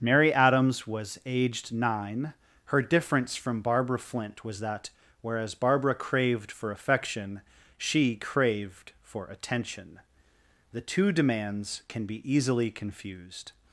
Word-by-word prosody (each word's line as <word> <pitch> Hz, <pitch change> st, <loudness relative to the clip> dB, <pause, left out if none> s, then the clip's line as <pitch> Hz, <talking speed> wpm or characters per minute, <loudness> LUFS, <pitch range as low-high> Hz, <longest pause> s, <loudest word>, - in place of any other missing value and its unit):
Mary 145 Hz, +6 st, +7 dB
Adams 130 Hz, -2 st, +5 dB
was 110 Hz, -2 st, -7 dB
aged 125 Hz, -2 st, -1 dB
nine, 115 Hz, +4 st, -2 dB, 0.3 s
her 140 Hz, -, +3 dB
difference 145 Hz, -3 st, +2 dB
from 120 Hz, -4 st, -3 dB
Barbara 125 Hz, +2 st, +1 dB
Flint 105 Hz, -4 st, -8 dB
was 110 Hz, -3 st, -8 dB
that, 105 Hz, -1 st, -6 dB, 0.3 s
whereas 115 Hz, -3 st, -4 dB
Barbara 135 Hz, +5 st, +3 dB
craved 120 Hz, -4 st, 0 dB
for 110 Hz, -2 st, -7 dB
affection, 100 Hz, -3 st, -1 dB, 0.4 s
she 140 Hz, -7 st, +2 dB
craved 105 Hz, -7 st, -1 dB
for -, -, -10 dB
attention: -, -, -6 dB, 0.7 s
the 115 Hz, +1 st, -8 dB
two 185 Hz, +12 st, +2 dB
demands 105 Hz, -, 0 dB
can 115 Hz, -2 st, -6 dB
be 110 Hz, +2 st, -8 dB
easily 130 Hz, -5 st, +2 dB
confused. 95 Hz, -4 st, -11 dB
120 Hz, 120 wpm, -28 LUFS, 105-130 Hz, 0.7 s, Mary